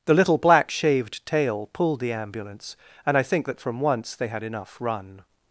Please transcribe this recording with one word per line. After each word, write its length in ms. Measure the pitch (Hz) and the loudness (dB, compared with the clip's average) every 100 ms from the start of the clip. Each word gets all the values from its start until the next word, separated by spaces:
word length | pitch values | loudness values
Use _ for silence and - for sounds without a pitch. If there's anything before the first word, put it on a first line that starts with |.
The 80 | - | 4
little 240 | 160 185 156 | 4 4 4
black 340 | 170 165 - | 6 6 6
shaved 560 | - 156 135 107 - - | -2 0 0 -2 -12 -4
tail 440 | 156 135 104 107 | 0 0 -2 -8
pulled 260 | - 170 135 | -2 -2 -2
the 120 | 120 | -4
ambulance, 640 | 113 104 110 101 101 - - _ - - | -6 -8 -10 -12 -14 -18 -20 _ -6 0
and 120 | 143 | 0
I 40 | |
think 260 | 127 180 | 2 -2
that 140 | 135 123 | -2 -6
from 220 | 131 120 | -6 -2
once 340 | 147 123 113 | 0 0 -4
they 120 | - 117 | -8 -6
had 160 | 110 | -6
enough 340 | 110 110 92 - | -8 -8 -10 -8
run. 420 | 120 110 95 95 _ _ _ | -6 -6 -8 -20 _ _ _